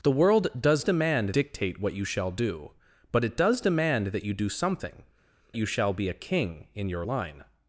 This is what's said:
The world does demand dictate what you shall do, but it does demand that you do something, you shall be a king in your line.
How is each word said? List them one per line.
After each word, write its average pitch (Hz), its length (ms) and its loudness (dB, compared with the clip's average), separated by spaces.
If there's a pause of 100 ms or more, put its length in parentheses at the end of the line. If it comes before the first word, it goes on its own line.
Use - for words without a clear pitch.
The 147 80 4
world 185 360 4 (120)
does 147 240 2
demand 160 500 2
dictate 98 480 -2
what 98 140 -2
you 98 100 -4
shall 92 280 -2
do, 90 400 -4 (400)
but - 120 4
it 110 120 -4
does 226 240 4
demand 156 480 2
that 101 160 -4
you 104 80 -2
do 101 160 0
something, - 560 -4 (520)
you 110 100 0
shall 101 280 0
be 92 160 -2
a 87 40 -4
king 90 600 -4
in 98 160 -4
your 87 160 -4
line. 87 420 -6 (240)